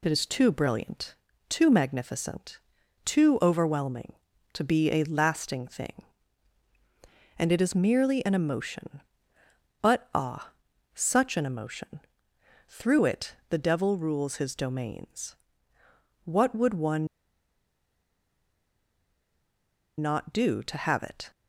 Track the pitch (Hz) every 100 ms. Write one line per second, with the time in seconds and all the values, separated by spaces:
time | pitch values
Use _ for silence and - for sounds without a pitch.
0 | 165 151 - - 254 156 143 110 - -
1 | - - _ _ _ - 320 208 135 135
2 | 120 - - - - - _ _ _ _
3 | - 294 302 269 175 170 165 151 135 120
4 | - - _ _ _ - 139 160 156 156
5 | 151 147 156 156 - 131 123 - - -
6 | - _ _ _ _ _ _ _ _ _
7 | - _ _ - 170 170 180 185 190 247
8 | 262 269 202 190 156 120 - - - 143
9 | _ _ _ _ _ _ _ _ 214 247
10 | - - 131 - - _ _ _ _ -
11 | - 254 262 175 143 120 107 - - -
12 | _ _ _ _ _ _ _ - 233 294
13 | 151 - - - _ 165 160 165 196 196
14 | 160 147 143 - 135 - 131 131 117 50
15 | - - - - _ _ _ _ _ _
16 | _ _ - 175 254 220 240 185 156 156
17 | 156 _ _ _ _ _ _ _ _ _
18 | _ _ _ _ _ _ _ _ _ _
19 | _ _ _ _ _ _ _ _ _ -
20 | 151 151 - 214 233 107 - 151 - 135
21 | - - - _